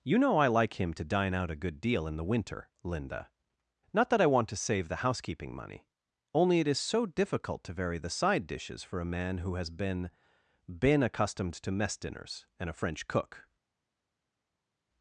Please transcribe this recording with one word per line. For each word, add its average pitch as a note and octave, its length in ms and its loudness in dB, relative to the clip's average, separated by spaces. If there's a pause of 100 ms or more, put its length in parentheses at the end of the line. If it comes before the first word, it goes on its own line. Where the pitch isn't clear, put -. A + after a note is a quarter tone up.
You D#3 140 4
know B3+ 220 6
I C#3+ 80 8
like A2+ 340 4
him E2+ 140 0
to - 80 -6
dine F#2+ 320 2
out F2+ 160 0
a D2 100 -8
good D#2 180 -4
deal G#2+ 280 0
in D#2 80 -4
the D#2+ 80 -4
winter, G2+ 480 -2 (120)
Linda; D2+ 460 -6 (640)
not A3 160 2
that A3 120 4
I F3+ 40 8
want B2+ 240 6
to A2 60 -6
save F#2+ 320 0
the E2+ 200 -4
housekeeping D#2 480 -4
money, G#1 300 -14 (480)
only F3 260 4
it D3+ 80 2
is C#3+ 120 2
so A#3 260 0
difficult D#3 600 -2
to F#2+ 80 -10
vary F2 260 -2
the D#2+ 100 -6
side E3+ 380 0
dishes - 340 -8
for - 180 -6
a F2 140 -2
man F2+ 240 -2
who F2+ 240 -4
has E2 80 -4
been F2+ 400 -4 (580)
been C3+ 360 2
accustomed G#2 500 0
to - 180 -6
mess G2 260 -2
dinners, - 500 -10 (120)
and F2+ 80 -4
a E2+ 120 -8
French - 320 -4
cook." - 400 -4 (1500)